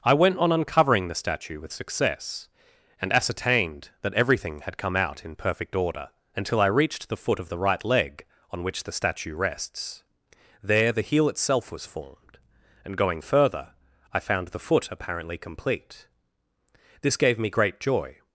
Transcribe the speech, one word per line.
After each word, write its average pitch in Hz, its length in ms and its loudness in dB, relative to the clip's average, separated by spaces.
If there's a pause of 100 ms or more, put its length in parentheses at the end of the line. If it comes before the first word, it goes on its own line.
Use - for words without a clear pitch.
I 131 120 6
went 180 240 4
on 170 120 4
uncovering 139 580 4
the 85 60 -6
statue 78 460 -6
with 78 140 -12
success, - 760 -4 (520)
and 95 100 -2
ascertained 117 760 0 (120)
that 101 120 -4
everything 104 460 2
had - 180 -12
come 92 180 -4
out 87 300 -2
in 80 100 -10
perfect - 400 -4
order, 85 340 -4 (260)
until 104 260 0
I 98 60 6
reached 143 420 0
the 107 80 -4
foot 104 220 0
of 90 100 -12
the 87 80 -6
right 92 260 0
leg 101 400 0 (280)
on 87 100 -6
which 90 220 -4
the - 80 -10
statue 82 440 -4
rests. - 680 -6 (580)
There 110 300 4
the 110 100 0
heel 151 280 2
itself - 420 -2
was - 160 -12
formed, - 500 -14 (480)
and 98 100 -8
going 87 280 0
further, 131 460 2 (440)
I - 80 0
found 92 280 -2
the 87 120 -10
foot - 320 2
apparently 85 460 -8
complete. - 720 -8 (920)
This 143 160 0
gave 123 220 4
me 110 100 -2
great 101 320 0
joy 87 380 -2 (180)